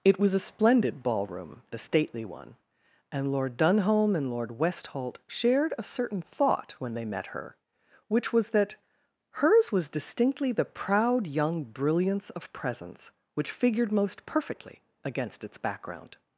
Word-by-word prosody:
It 195 0 +6
was 200 -1 +4
a 195 - +4
splendid 220 - +3
ballroom 95 - -4
a 115 - -7
stately 155 -8 0
one, 95 - -14 0.6
and 140 0 -2
Lord 135 -3 -2
Dunholm 210 +4 +4
and 140 -5 -2
Lord 120 -1 -5
Westholt 145 -6 -3
shared 250 +6 +2
a 230 - -6
certain 210 -4 -4
thought 275 +9 0
when 125 -3 -6
they 115 0 -5
met 95 -4 -5
her, - - -10 0.5
which 230 +3 +1
was 230 -1 +3
that 210 -2 +2 0.6
hers 445 - +5
was 180 -7 +1
distinctly 250 - 0
the - - +2
proud 220 +3 +1
young 155 +1 -1
brilliance 170 - 0
of - - -12
presence - - -8 0.2
which - - -3
figured 240 -3 +1
most 200 -2 0
perfectly 310 -1 -5 0.2
against - - -5
its - - -11
background. - - -7
190 Hz, 150 wpm, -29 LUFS, 135-230 Hz, 0.6 s, It